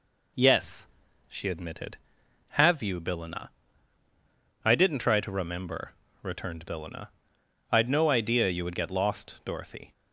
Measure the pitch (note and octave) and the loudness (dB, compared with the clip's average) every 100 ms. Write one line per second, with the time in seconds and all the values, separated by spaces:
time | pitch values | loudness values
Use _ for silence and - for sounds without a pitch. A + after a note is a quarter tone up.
0 | _ _ _ - C3 A#2 - - - _ | _ _ _ 4 6 6 2 -10 -14 _
1 | _ _ _ - G2 E2+ E2+ D#2+ - - | _ _ _ -6 -4 -4 -6 -6 -10 -10
2 | _ _ _ _ _ - D#3 D#3 G#2+ F2+ | _ _ _ _ _ 2 2 2 -2 -2
3 | E2+ E2+ E2+ E2 - _ _ _ _ _ | -2 -4 -6 -10 -12 _ _ _ _ _
4 | _ _ _ _ _ _ A2 B2 F3+ C#3+ | _ _ _ _ _ _ 2 4 4 2
5 | - G#2+ G#2 F#2+ E2+ F2 F#2 E2+ - _ | 2 2 2 -4 -2 -4 -6 -8 -10 _
6 | _ _ G2 F2 F#2 E2 D#2+ E2 D#2 - | _ _ -8 -6 -6 -8 -8 -8 -6 -10
7 | G2+ _ _ _ _ _ _ A2+ A#2 C#3+ | -14 _ _ _ _ _ _ 2 4 2
8 | D#3+ B2+ G#2+ A#2+ G2+ F2 F2 F2 E2 F#2 | 4 2 2 2 2 0 -2 -4 -2 2
9 | G2+ G2 - - - E2 - - - _ | 0 0 -12 -12 -8 -8 -8 -16 -16 _
10 | _ | _